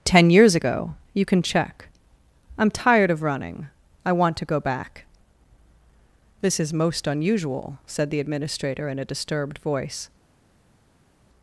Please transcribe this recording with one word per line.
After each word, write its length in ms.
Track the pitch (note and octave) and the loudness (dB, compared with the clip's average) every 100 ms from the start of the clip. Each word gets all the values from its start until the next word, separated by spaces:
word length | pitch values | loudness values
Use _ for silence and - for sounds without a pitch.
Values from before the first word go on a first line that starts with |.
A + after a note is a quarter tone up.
"Ten 240 | - F3+ E3+ | 6 6 8
years 260 | F3+ A3+ | 8 8
ago. 400 | E3 B2+ - - - - | 6 -2 -4 -8 -12 -8
You 120 | G3 | -4
can 160 | G3 F#3 | 0 0
check. 460 | - F3 D3+ - - _ _ _ _ _ _ - | 2 -2 -2 -10 -20 _ _ _ _ _ _ -2
I'm 140 | G#3+ | -2
tired 380 | - B3 A#3 F#3+ | 2 4 4 4
of 140 | D#3 | 0
running. 440 | D#3 C#3 E2+ - D3 _ _ _ | -2 -4 -8 -12 -16 _ _ _
I 60 | F3 | -2
want 260 | F3 E3+ D#3 | 2 2 0
to 80 | |
go 140 | - D3 | -4 -4
back." 460 | C#3 B2+ - - - _ _ _ _ _ _ _ _ _ _ _ _ _ | -2 -6 -10 -18 -20 _ _ _ _ _ _ _ _ _ _ _ _ _
"This 180 | G3 - | -4 -2
is 140 | D#3 | -4
most 340 | D#3 E3 - D#3 | 0 -2 -2 -4
unusual," 720 | C#3+ E3 A3 D#3 C3 - C#3 | -2 0 -2 -2 -6 -10 -16
said 260 | - - D3 | -10 -6 -2
the 80 | D3 | -2
administrator 680 | C#3+ D3 D3 - C#3+ C3 D3 | -4 -6 -6 -6 -6 -6 -6
in 120 | C3+ | -8
a 60 | |
disturbed 520 | C3+ - - D3+ C#3+ C#3+ | -8 -8 -6 -6 -6 -6
voice. 500 | D#3+ C#3 C#3 - - _ _ _ _ _ _ _ _ _ _ _ _ _ | -4 -4 -6 -12 -14 _ _ _ _ _ _ _ _ _ _ _ _ _